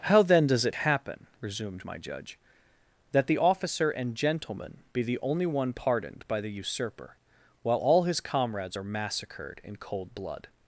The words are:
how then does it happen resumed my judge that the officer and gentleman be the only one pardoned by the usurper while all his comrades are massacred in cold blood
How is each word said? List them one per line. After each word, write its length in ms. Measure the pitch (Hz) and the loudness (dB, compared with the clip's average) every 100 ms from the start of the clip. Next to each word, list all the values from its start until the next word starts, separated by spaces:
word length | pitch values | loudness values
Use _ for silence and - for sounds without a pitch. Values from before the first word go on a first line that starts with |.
how 180 | - 214 | 8 6
then 240 | 185 175 143 | 8 8 8
does 180 | 123 | 4
it 160 | 117 - | 2 0
happen 460 | 151 143 - - - _ | 0 0 -2 -14 -16 _
resumed 440 | 107 98 107 92 | -10 -6 -8 -8
my 160 | 90 82 | -10 -12
judge 400 | 76 69 - - _ _ _ _ _ _ _ | -10 -10 -12 -20 _ _ _ _ _ _ _
that 160 | 139 131 | 0 2
the 100 | 156 | 4
officer 540 | 170 190 175 - 156 | 4 2 -2 0 0
and 240 | - 123 | 0 -6
gentleman 720 | 113 147 160 - 101 - - _ | 0 0 0 -6 -10 -10 -14 _
be 100 | 123 | -2
the 160 | 117 123 | 0 -2
only 260 | 135 165 | -2 -2
one 280 | 175 143 127 | 0 0 -2
pardoned 500 | 120 135 117 82 - - | -2 0 0 -2 -14 -6
by 100 | 110 | -4
the 140 | 107 | -4
usurper 640 | 101 95 - 117 - 64 - _ _ _ _ | -8 -8 -4 -6 -6 -18 -20 _ _ _ _
while 160 | 113 117 | 0 2
all 260 | 131 170 | 4 4
his 180 | 175 165 | 4 -4
comrades 560 | - 143 123 104 92 | -2 0 0 -2 -6
are 80 | 98 | -6
massacred 760 | 98 107 104 - - - 71 - | -6 -4 -4 -6 -10 -12 -12 -12
in 140 | - 104 | -14 -14
cold 360 | - 101 92 | -8 -8 -8
blood 360 | - 90 73 - _ | -10 -10 -10 -12 _